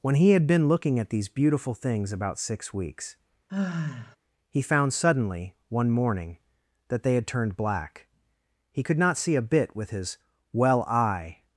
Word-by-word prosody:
When 135 Hz, +1 st, +1 dB
he 180 Hz, +7 st, +8 dB
had 180 Hz, -6 st, +5 dB
been 170 Hz, -3 st, +5 dB
looking 160 Hz, -4 st, +2 dB
at 110 Hz, -4 st, -3 dB
these 105 Hz, -3 st, -2 dB
beautiful 135 Hz, +1 st, +1 dB
things 105 Hz, -3 st, -3 dB
about 100 Hz, -1 st, -5 dB
six 110 Hz, -1 st, -5 dB
weeks, 95 Hz, -6 st, -8 dB, 1.3 s
he 140 Hz, -, 0 dB
found 140 Hz, -1 st, +2 dB
suddenly, 100 Hz, -, +1 dB
one 120 Hz, +1 st, +1 dB
morning, 100 Hz, -9 st, -1 dB, 0.5 s
that 120 Hz, -3 st, -3 dB
they 130 Hz, -1 st, +2 dB
had 120 Hz, -2 st, 0 dB
turned 115 Hz, -7 st, -2 dB
black. 105 Hz, -3 st, -4 dB, 0.6 s
He 135 Hz, -, -3 dB
could 160 Hz, +5 st, 0 dB
not 180 Hz, 0 st, +4 dB
see 165 Hz, -5 st, +1 dB
a 125 Hz, -, +1 dB
bit 120 Hz, -3 st, +1 dB
with 110 Hz, 0 st, -7 dB
his 95 Hz, -4 st, -6 dB, 0.3 s
well 125 Hz, +1 st, +4 dB
eye! 95 Hz, -9 st, -1 dB
120 Hz, 165 wpm, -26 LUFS, 105-140 Hz, 1.3 s, he